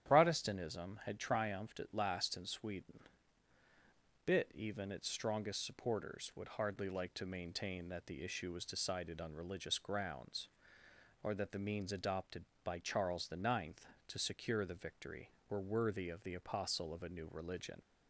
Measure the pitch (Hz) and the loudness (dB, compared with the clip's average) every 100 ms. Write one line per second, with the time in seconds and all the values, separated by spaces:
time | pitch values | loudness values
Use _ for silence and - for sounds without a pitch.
0 | - 143 165 156 - 95 82 85 90 101 | 12 10 12 6 0 0 -2 -4 -6 -6
1 | - 104 - 117 110 98 110 - - 107 | -6 -4 2 2 2 -2 -4 -6 -4 0
2 | 101 90 - 92 92 - 110 95 - - | 0 2 0 -2 -6 -4 -4 -4 -8 -18
3 | - - _ _ _ - - - - _ | -20 -20 _ _ _ -20 -20 -20 -20 _
4 | _ _ - 180 - - 107 104 98 95 | _ _ 4 4 4 -2 -4 -2 -4 -4
5 | - - 113 107 104 - - - 120 107 | -4 0 0 0 0 -2 -4 -2 0 0
6 | - - - - 104 - 104 95 98 92 | -2 -8 -10 -10 -8 0 0 0 0 0
7 | 90 - 95 92 87 - 101 92 87 87 | -2 -4 -4 -4 -4 -4 -2 -4 -4 -6
8 | - 76 90 - 90 87 - 92 - 92 | -4 -6 -4 -2 -2 -4 -4 -2 0 0
9 | 85 82 85 78 87 95 85 - - 101 | -2 -4 -6 -6 -4 -4 0 -2 2 0
10 | 92 67 - - - _ - - - - | 0 -4 -6 -8 -8 _ -20 -20 -20 -20
11 | - - 107 101 98 98 101 104 95 98 | -20 -4 0 2 0 0 0 0 0 0
12 | 98 95 - 87 87 _ - 87 - 107 | 2 0 -2 -10 -12 _ -2 -2 0 2
13 | 92 87 - 85 107 120 80 - - - | 2 2 -2 0 2 2 0 -12 -18 -20
14 | - - - - - 113 92 87 - - | -10 -4 -4 -2 0 2 2 -2 -6 -8
15 | 71 82 - - - 104 95 110 113 98 | -10 -10 -12 -18 -4 -4 2 4 4 2
16 | 87 85 95 90 - 104 92 - 82 82 | -2 -4 -4 -4 -2 -2 0 -2 -2 -4
17 | 85 87 78 78 85 90 - 82 _ _ | -6 -6 -6 -6 -4 -4 -6 -10 _ _